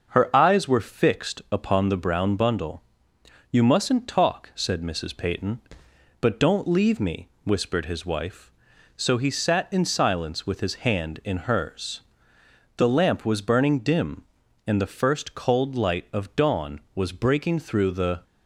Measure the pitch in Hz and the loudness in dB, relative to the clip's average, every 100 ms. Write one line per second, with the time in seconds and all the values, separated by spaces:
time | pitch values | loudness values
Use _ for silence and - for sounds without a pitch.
0 | _ 127 120 131 165 202 135 123 - - | _ 2 4 4 6 4 2 0 0 0
1 | 160 95 - - - 101 - 98 98 95 | 2 2 -8 -12 -6 -6 0 2 2 0
2 | 90 85 95 101 117 110 78 87 _ _ | 0 0 0 0 0 0 -6 -10 _ _
3 | _ _ - - _ 123 117 175 - 247 | _ _ -20 -20 _ 4 6 4 2 -2
4 | - - 170 - - - - 87 82 82 | 0 2 2 0 -18 -8 -4 -4 -4 -6
5 | 85 - 87 85 95 123 _ - - _ | -8 -6 -4 -2 -4 -6 _ -20 -20 _
6 | _ _ 117 104 147 202 - 175 214 220 | _ _ -2 2 2 2 0 2 2 0
7 | 95 85 95 _ - 98 - 87 80 82 | -2 -4 -12 _ -2 -2 0 -4 -4 -8
8 | 87 76 80 - - _ _ _ _ - | -4 -4 -6 -10 -20 _ _ _ _ -6
9 | - 120 139 - - 175 175 190 175 - | 0 0 0 -2 0 0 0 0 0 2
10 | 127 90 80 80 - 92 95 - 123 95 | 0 0 -4 -6 -6 -4 -4 -2 -2 -2
11 | 80 78 - 90 101 110 78 - - - | -4 -8 -6 -6 -2 -2 -2 -10 -12 -12
12 | _ _ _ _ _ _ _ - 120 135 | _ _ _ _ _ _ _ 0 2 4
13 | 180 107 113 107 101 117 143 143 113 165 | 2 0 -2 -2 2 2 2 2 0 0
14 | 80 71 _ _ _ _ - 104 95 - | -2 -8 _ _ _ _ -2 0 0 0
15 | 127 147 - - - 123 135 127 98 87 | -2 0 -6 -4 0 0 0 0 0 -2
16 | - 107 101 - 151 98 73 73 _ - | -4 -6 -4 0 0 0 -4 -10 _ -4
17 | 92 87 120 147 170 165 - 107 95 92 | -4 -2 0 0 0 -4 -2 0 0 0
18 | 90 85 _ _ | -2 -2 _ _